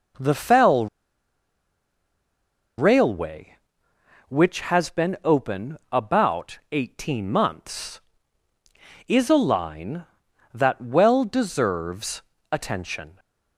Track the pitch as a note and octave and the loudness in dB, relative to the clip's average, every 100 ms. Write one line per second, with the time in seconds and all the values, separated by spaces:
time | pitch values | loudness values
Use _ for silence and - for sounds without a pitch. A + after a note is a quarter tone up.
0 | _ - C3+ D3 - B3 A3+ C3 G#2+ _ | _ -4 -2 -2 4 6 6 4 -2 _
1 | _ _ _ _ _ _ _ _ _ _ | _ _ _ _ _ _ _ _ _ _
2 | _ _ _ _ _ _ _ - E3 C4 | _ _ _ _ _ _ _ 0 4 6
3 | F3 F2+ D#2+ D#2 - _ _ _ _ _ | 4 0 -8 -8 -20 _ _ _ _ _
4 | _ _ _ C3+ F3+ - - F3 E3 - | _ _ _ 2 2 2 0 0 0 -4
5 | E3+ F#3 D#3 D3 - F#2+ A#2 D#3 _ B2 | -4 -2 0 0 0 -8 -8 -14 _ -4
6 | A2 G3 F3 E2+ - - _ D3 B2 - | 0 0 0 -2 -10 -20 _ -6 -6 -8
7 | - B2 G2 F3 F3+ D#2+ - - - - | -6 -4 -2 0 -2 -4 -16 -14 -14 -18
8 | _ _ _ _ _ _ _ _ - - | _ _ _ _ _ _ _ _ -20 -20
9 | - B3 B3 D#4 E3+ G2 E2 D#2 F2 E3 | 0 0 4 2 2 0 -2 -10 -10 -12
10 | - _ _ _ _ A2+ C3+ - B2 C#3 | -14 _ _ _ _ -2 0 0 -2 2
11 | G#3+ C4 A3 B3+ G3+ - A2 F2 E2+ F#2+ | 4 4 0 -2 -2 0 0 0 -6 -8
12 | - - _ _ _ D3+ - G2 F2 - | -10 -12 _ _ _ -8 -6 -8 -8 -12
13 | D#2+ F#2+ _ _ _ | -14 _ _ _ _